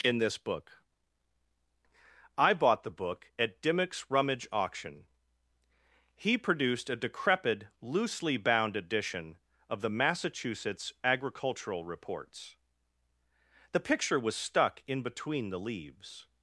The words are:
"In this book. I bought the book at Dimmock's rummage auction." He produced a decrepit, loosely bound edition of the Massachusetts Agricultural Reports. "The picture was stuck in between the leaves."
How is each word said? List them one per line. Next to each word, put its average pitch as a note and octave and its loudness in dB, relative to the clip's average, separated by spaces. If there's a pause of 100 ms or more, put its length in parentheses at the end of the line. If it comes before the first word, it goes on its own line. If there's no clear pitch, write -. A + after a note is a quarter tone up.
"In B2 4
this A2 2
book. - -8 (1500)
I F3 6
bought C3+ 6
the - -8
book F2+ -6
at A2+ 0
Dimmock's F3+ 0
rummage C3+ 2
auction." F2+ -4 (1080)
He A#3 2
produced C#3 0
a B2+ -2
decrepit, A2+ 0 (140)
loosely D#3 -2
bound A2 2
edition F2 -4 (320)
of G2+ -4
the A2 -2
Massachusetts B2 -4 (100)
Agricultural B2+ -2
Reports. E2 -10 (1160)
"The F3 2
picture F#3 2
was A2 0
stuck - 2
in C3+ -2
between B2 -4
the F#2 -4
leaves." A2 -10 (160)